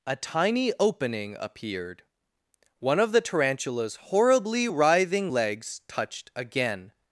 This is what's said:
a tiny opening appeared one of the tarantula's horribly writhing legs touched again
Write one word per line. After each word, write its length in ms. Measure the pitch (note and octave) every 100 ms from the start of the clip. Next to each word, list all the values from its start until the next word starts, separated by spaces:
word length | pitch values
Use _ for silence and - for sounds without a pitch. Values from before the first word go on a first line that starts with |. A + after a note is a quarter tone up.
| -
a 80 |
tiny 580 | C3+ - D#3+ G3 A#3+ B3+ -
opening 580 | G#3 E3+ B2+ A2 G#2 G2+
appeared 600 | G#2+ - A2 F#2 F2 F2 _ _ _ _ _ _ _ _
one 200 | B2 D#3+
of 120 | A3+
the 100 | A3+
tarantula's 760 | A3+ E3+ C3+ C3+ C#3 A#2+ A2 -
horribly 680 | - G3 B3 C4 G3+ A#3+ A#3+
writhing 680 | D3+ D3+ E3+ F#3 G3+ F#3+
legs 520 | B2 G#2+ G#2+ - - -
touched 420 | - G#2+ - - -
again 560 | A#2+ C3+ B2 G2 F#2+ _ _